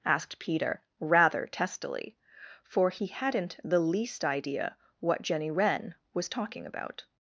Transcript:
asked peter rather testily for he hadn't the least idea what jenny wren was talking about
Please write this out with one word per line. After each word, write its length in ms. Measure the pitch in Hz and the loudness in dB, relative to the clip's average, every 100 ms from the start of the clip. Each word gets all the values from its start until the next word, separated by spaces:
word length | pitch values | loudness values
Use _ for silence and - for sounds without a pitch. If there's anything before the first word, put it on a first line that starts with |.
asked 340 | - 156 - - | 2 0 0 -8
peter 420 | - 160 - - _ _ | -2 0 0 -4 _ _
rather 480 | 156 170 160 - - | 4 8 8 4 -6
testily 680 | - 185 - - 67 - _ _ - - - | -2 -4 -4 -6 -6 -8 _ _ -20 -20 -20
for 260 | _ - 185 | _ 2 2
he 180 | - 196 | 0 -6
hadn't 500 | - 269 240 175 - | -4 -2 -2 -4 -8
the 160 | - 175 | 2 2
least 440 | 165 190 240 - | 4 0 -2 -2
idea 520 | 151 139 139 139 - - _ _ | -2 0 -2 -2 -4 -6 _ _
what 220 | 170 - | 0 0
jenny 300 | - 160 156 | 0 0 0
wren 440 | 156 202 151 - - _ | 2 2 2 -4 -14 _
was 160 | 175 - | -6 -4
talking 360 | 247 214 - | -6 -6 -8
about 400 | - - - - - _ _ | -8 -8 -8 -10 -18 _ _